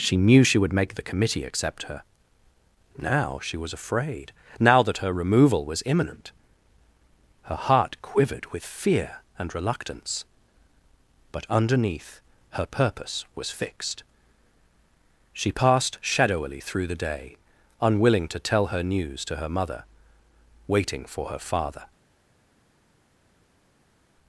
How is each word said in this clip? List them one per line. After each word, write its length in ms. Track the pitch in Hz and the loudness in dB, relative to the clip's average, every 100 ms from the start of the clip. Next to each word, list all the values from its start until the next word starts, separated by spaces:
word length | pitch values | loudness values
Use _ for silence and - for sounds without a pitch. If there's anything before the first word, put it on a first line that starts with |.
She 160 | - 92 | 2 4
knew 260 | 98 131 | 8 10
she 160 | 123 107 | 8 4
would 140 | 98 | 2
make 240 | 95 98 - | 0 -2 -4
the 140 | - | -6
Committee 340 | 92 110 80 | -2 -2 -2
accept 400 | 65 - 82 - | -6 -6 -6 -8
her. 200 | - 73 - _ _ _ _ _ _ _ _ - | -14 -14 -16 _ _ _ _ _ _ _ _ -10
Now 400 | - 139 78 69 | -2 0 0 -6
she 160 | - 82 | -8 -8
was 160 | 82 | -8
afraid, 580 | - - 110 151 90 69 - - - | -10 -4 -2 -2 -8 -14 -20 -20 4
now 240 | 117 127 | 6 8
that 180 | 104 - | 4 -2
her 120 | 95 | -2
removal 540 | 90 90 113 143 98 73 | -2 2 6 6 4 -2
was 180 | 82 - | -6 -2
imminent. 460 | 170 71 - - _ _ _ _ _ _ _ _ _ _ _ | -2 -2 -8 -20 _ _ _ _ _ _ _ _ _ _ _
Her 140 | - 78 | -10 -6
heart 400 | - 131 90 - | 4 4 4 -6
quivered 440 | - - - - - | -2 2 2 -2 -10
with 140 | - | -10
fear 580 | - - 202 139 - - _ - | -10 -4 0 2 0 -10 _ -8
and 160 | 90 | -6
reluctance. 680 | 85 95 123 - 69 - - - _ _ _ _ _ _ _ _ _ _ | -4 -4 -4 -8 -12 -10 -10 -12 _ _ _ _ _ _ _ _ _ _
But 120 | 80 - | -12 -2
underneath 720 | 107 113 131 110 80 - - _ _ _ | 0 2 2 0 -4 -12 -20 _ _ _
her 140 | - 90 | -6 -6
purpose 600 | - 127 - - - - - | 0 -2 -2 -10 -12 -12 -12
was 160 | - | -12
fixed. 540 | - - _ - - _ _ _ _ _ _ _ _ _ _ _ _ _ | -8 -10 _ -10 -10 _ _ _ _ _ _ _ _ _ _ _ _ _
She 180 | - 104 | -4 -4
passed 480 | - 131 131 - - | 2 4 4 0 -6
shadowily 600 | - - 120 87 69 69 | -4 2 2 0 -4 -10
through 300 | - 98 90 | -6 -4 -4
the 140 | 87 | -4
day, 360 | 82 71 65 - _ _ _ _ | -6 -6 -10 -20 _ _ _ _
unwilling 480 | 113 104 120 107 82 | 2 4 4 4 0
to 120 | 85 | -8
tell 260 | - 110 101 | 0 0 0
her 180 | 92 | -2
news 400 | 90 98 78 67 | -2 -2 -4 -8
to 140 | - 78 | -8 -8
her 100 | 78 | -4
mother, 380 | 90 90 - - _ _ _ _ _ _ _ - | -4 -4 -8 -16 _ _ _ _ _ _ _ -2
waiting 380 | 101 92 67 - | 0 0 -8 -10
for 240 | - 73 | -10 -8
her 100 | 73 | -10
father. 460 | - 87 73 - - _ _ _ _ _ _ _ _ _ _ _ _ _ _ _ _ _ _ _ _ _ _ _ | -4 -4 -4 -8 -20 _ _ _ _ _ _ _ _ _ _ _ _ _ _ _ _ _ _ _ _ _ _ _